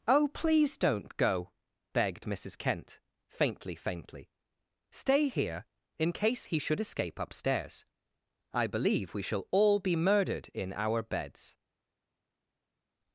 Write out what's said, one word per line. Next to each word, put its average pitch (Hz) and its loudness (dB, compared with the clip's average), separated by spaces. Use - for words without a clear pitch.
"Oh, 285 6
please 311 2
don't 117 0
go!" 95 2
begged 101 -2
Missus 101 -4
Kent, - -4
faintly 107 -4
faintly. 85 -8
"Stay 285 0
here, 92 -2
in 160 0
case 233 0
he 165 -2
should 151 -2
escape 98 -4
upstairs. 95 -2
I 117 2
believe 113 0
we 104 -2
shall - -2
all 208 4
be 180 0
murdered 165 2
in 95 -4
our 110 0
beds!" 82 -4